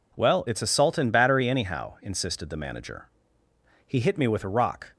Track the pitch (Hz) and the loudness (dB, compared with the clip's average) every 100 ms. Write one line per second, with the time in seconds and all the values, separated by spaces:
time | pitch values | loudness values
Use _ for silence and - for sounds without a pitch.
0 | _ - 120 180 120 110 113 - 147 160 | _ 0 2 2 -2 -4 -2 2 2 2
1 | 123 117 127 135 123 131 95 71 53 - | 2 4 4 4 2 0 -2 -6 -8 -12
2 | - 92 90 - 80 78 71 58 58 50 | -10 -6 -6 -6 -8 -8 -8 -10 -12 -14
3 | - _ _ _ _ _ _ _ _ 131 | -16 _ _ _ _ _ _ _ _ 0
4 | 139 196 123 107 98 110 113 - - | 0 0 0 0 0 0 0 -2 -16